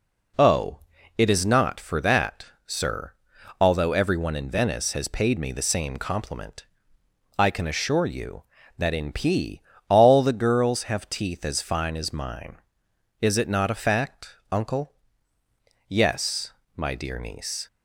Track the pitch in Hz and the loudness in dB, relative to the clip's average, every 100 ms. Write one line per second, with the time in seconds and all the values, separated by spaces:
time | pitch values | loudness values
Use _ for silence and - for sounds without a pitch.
0 | _ _ _ - 139 69 50 - _ _ | _ _ _ 4 6 6 -2 -12 _ _
1 | - - 110 98 95 127 76 - - 80 | -10 2 4 4 4 2 2 -4 -6 -2
2 | 87 123 - _ - _ - - 67 52 | 2 2 0 _ -20 _ -12 -4 -4 -4
3 | - _ _ _ - - 92 90 82 80 | -12 _ _ _ -20 4 4 6 2 2
4 | 98 85 82 76 67 95 117 58 - - | 2 0 -2 -4 -2 0 0 -2 -4 -4
5 | 69 - 110 110 67 65 - 92 73 67 | -6 -2 0 0 -4 -4 -2 -2 -4 -8
6 | - 101 - 62 52 - _ _ _ _ | -4 -6 -6 -12 -12 -16 _ _ _ _
7 | _ _ _ - 101 - 82 76 - 156 | _ _ _ 0 0 2 -4 -4 -2 0
8 | 175 64 55 50 _ _ - - 85 80 | -2 -6 -10 -12 _ _ -20 -4 -2 0
9 | 73 - 151 175 62 - _ - _ 101 | -4 -4 0 0 -2 -10 _ -20 _ 8
10 | 120 135 131 110 117 120 120 123 - 107 | 10 8 4 0 0 2 0 -2 -4 -6
11 | - - 101 87 78 69 - 85 80 80 | -6 -6 -6 -4 -6 -6 -4 -2 -2 -4
12 | 76 76 67 58 - - _ _ _ _ | -6 -6 -8 -10 -14 -18 _ _ _ _
13 | _ _ 107 104 117 101 98 107 - 107 | _ _ 0 0 0 0 0 -2 0 0
14 | 135 _ - - _ 98 110 131 147 _ | -2 _ -20 -20 _ -4 -2 -6 -6 _
15 | _ _ _ _ _ _ _ _ _ 98 | _ _ _ _ _ _ _ _ _ 2
16 | 101 - - - - _ _ - 73 64 | 2 2 -6 -6 -10 _ _ -6 -6 -4
17 | 67 62 58 50 - - - _ | -8 -8 -10 -10 -10 -10 -12 _